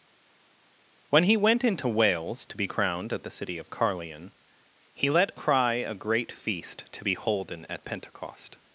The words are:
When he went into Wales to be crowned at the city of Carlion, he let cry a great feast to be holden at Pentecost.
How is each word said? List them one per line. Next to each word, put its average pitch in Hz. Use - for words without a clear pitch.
When 160
he 214
went 220
into 190
Wales 104
to -
be 98
crowned 95
at 104
the -
city 92
of 80
Carlion, 87
he -
let 175
cry 127
a 110
great 110
feast -
to -
be 98
holden 90
at 87
Pentecost. -